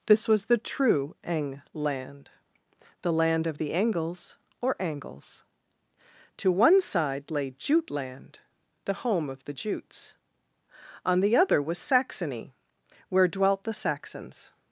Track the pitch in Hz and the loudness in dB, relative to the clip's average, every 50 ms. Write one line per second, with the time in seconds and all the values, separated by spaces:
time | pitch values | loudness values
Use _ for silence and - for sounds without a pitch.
0 | _ - 214 214 - - 220 208 - _ 240 226 _ - - - 277 247 180 143 | _ 6 4 4 6 2 2 2 4 _ 0 0 _ -10 -2 0 2 4 4 2
1 | 139 151 - _ - - 170 156 147 139 135 139 _ _ _ 156 147 147 139 131 | 0 -4 -8 _ -6 -4 -2 -2 -2 -4 -6 -10 _ _ _ -4 -2 -2 -2 -2
2 | 131 143 143 143 139 - _ _ _ _ _ _ _ _ _ _ _ - _ _ | -8 -10 -14 -16 -18 -20 _ _ _ _ _ _ _ _ _ _ _ -20 _ _
3 | - 175 165 160 160 160 165 160 160 165 147 147 156 147 - 175 214 233 208 175 | -2 0 2 2 4 4 2 2 0 -2 -2 -2 -4 -2 0 0 0 2 0 0
4 | 160 165 180 - - - - _ _ _ _ _ - 262 - - 190 165 151 147 | -2 -2 -6 -8 -14 -18 -20 _ _ _ _ _ -2 -2 -2 -2 -2 -4 -4 -6
5 | - - 131 139 - - - - _ _ _ _ _ _ _ _ _ _ _ _ | -8 -10 -12 -14 -16 -18 -18 -20 _ _ _ _ _ _ _ _ _ _ _ _
6 | _ _ _ - - _ _ - - 190 180 185 220 302 370 392 359 - - 180 | _ _ _ -20 -20 _ _ 0 0 2 4 6 6 6 6 4 4 2 0 0
7 | 156 139 135 143 143 - 160 147 143 135 127 _ - - 294 339 330 - 143 147 | 0 0 -2 -6 -6 -4 -4 -2 -2 -4 -8 _ 0 2 2 2 2 0 -4 -4
8 | 131 127 127 135 139 139 - - _ _ _ _ _ _ _ _ _ - 190 - | -4 -6 -10 -14 -16 -20 -20 -20 _ _ _ _ _ _ _ _ _ -6 -6 -4
9 | - 247 214 175 156 135 131 131 _ - 147 - - 214 185 131 _ _ - - | -2 -2 0 0 -2 -4 -6 -8 _ -10 -10 -6 -4 -4 -4 -4 _ _ -14 -14
10 | - - _ _ _ _ _ _ _ _ _ _ _ _ - - - - - - | -14 -14 _ _ _ _ _ _ _ _ _ _ _ _ -20 -20 -20 -20 -20 -6
11 | _ 180 180 185 196 208 220 269 392 - 185 147 143 151 175 - - - 269 247 | _ 0 2 2 4 4 4 4 4 4 2 0 2 -2 -6 -6 -2 0 0 0
12 | 269 - - - 180 151 127 113 117 139 _ _ _ _ _ _ _ _ _ - | 0 -2 -6 -6 -4 -4 -4 -6 -8 -12 _ _ _ _ _ _ _ _ _ -20
13 | _ _ 185 190 185 175 - 190 196 196 196 196 _ 220 214 - - 175 147 143 | _ _ 2 4 4 4 2 2 2 2 2 0 _ -8 -8 -2 -2 -4 -4 -4
14 | - - - 135 90 - - - - - _ _ _ _ | -8 -12 -12 -10 -12 -12 -14 -16 -18 -20 _ _ _ _